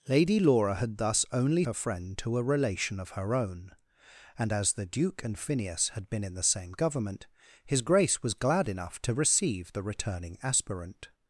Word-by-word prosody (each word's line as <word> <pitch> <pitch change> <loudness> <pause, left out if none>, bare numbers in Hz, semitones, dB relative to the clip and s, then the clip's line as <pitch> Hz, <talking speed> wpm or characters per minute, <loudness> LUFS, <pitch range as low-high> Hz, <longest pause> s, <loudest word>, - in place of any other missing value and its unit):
Lady 170 +11 +4
Laura 115 - +4
had 110 +1 -4
thus 110 -1 +3
only 135 +8 +2
her 115 - -2
friend 90 +1 -5
to 115 +3 -2
a 120 - -1
relation 125 -8 0
of 95 - -10
her 105 +3 -4
own, 95 -7 -4 0.6
and 115 -2 -2
as 100 -3 +3
the 100 - -7
Duke 150 - -2
and 110 -3 -5
Phineas 100 - -1
had 105 -4 -11
been 110 -1 -4
in 95 -2 -8
the 90 -1 -6
same 90 -2 +3
Government, 110 - -3 0.4
his 135 -3 +1
Grace 180 +3 +4
was 120 -5 -1
glad 155 - +1
enough 90 -3 -8
to 120 - -1
receive 100 - +3
the 100 - -6
returning 95 -3 -7
aspirant. 100 -8 -1
110 Hz, 185 wpm, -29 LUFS, 95-130 Hz, 0.6 s, Lady